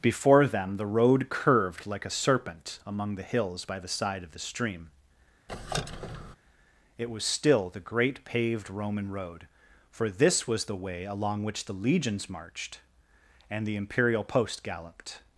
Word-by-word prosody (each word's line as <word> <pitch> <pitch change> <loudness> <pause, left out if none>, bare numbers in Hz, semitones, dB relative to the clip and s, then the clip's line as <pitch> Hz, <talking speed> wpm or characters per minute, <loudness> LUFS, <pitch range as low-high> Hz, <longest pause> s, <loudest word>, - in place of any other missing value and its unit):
Before 140 +4 +7
them 100 -4 -3
the 105 - -4
road 120 +5 +5
curved - - +3
like - - -7
a - - -4
serpent - - 0
among 105 0 -4
the 95 - -9
hills 95 -4 -2
by 95 -1 -6
the 90 - -14
side 95 +1 -2
of 85 - -17
the 90 - -16
stream. 100 -9 -5 2.1
It 120 0 -5
was 110 -2 -5
still 145 -11 +4
the 100 - -12
great 120 +8 0
paved 115 -4 -1
Roman 105 0 -5
road, 90 -3 -10 0.4
for 115 -1 -2
this 110 - +4
was 115 -2 0
the 105 - -6
Way 90 -1 -8
along 105 +1 -3
which 105 0 -4
the 110 - -8
legions 105 - 0
marched 85 -3 -10 0.7
and 105 +1 -4
the 105 - -3
Imperial 115 +2 +1
Post - - -1
galloped. 85 0 -11
105 Hz, 155 wpm, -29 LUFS, 95-115 Hz, 2.1 s, Before